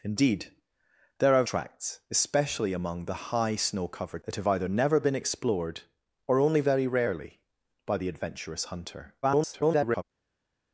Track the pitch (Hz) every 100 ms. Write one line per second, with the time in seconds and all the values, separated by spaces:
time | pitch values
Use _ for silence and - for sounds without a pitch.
0 | 104 104 139 98 - _ _ _ _ _
1 | _ _ 135 135 120 92 - _ - -
2 | _ - - 143 147 - 104 87 90 85
3 | 87 90 - 120 110 107 - 101 90 -
4 | 90 82 - - 98 95 90 101 143 151
5 | 139 135 - - 123 95 82 82 - _
6 | _ _ - 127 143 156 139 135 131 123
7 | 117 85 71 _ _ _ _ _ - 101
8 | 92 80 85 73 - 80 - 87 85 -
9 | - _ 135 143 156 - 151 151 117 117
10 | - _ _ _ _ _ _